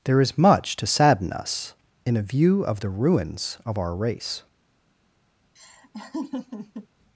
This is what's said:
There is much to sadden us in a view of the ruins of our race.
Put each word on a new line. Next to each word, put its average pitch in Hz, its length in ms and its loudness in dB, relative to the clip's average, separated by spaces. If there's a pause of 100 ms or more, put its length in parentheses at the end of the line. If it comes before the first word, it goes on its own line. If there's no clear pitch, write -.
There 131 140 4
is 135 180 2
much 160 400 4
to 110 100 -6
sadden 123 440 4
us - 440 -10 (320)
in 120 100 0
a 104 60 -2
view 165 400 2
of 107 160 -2
the 104 100 -4
ruins 101 760 -2
of 110 100 -4
our 87 180 -2
race. - 460 -6 (2750)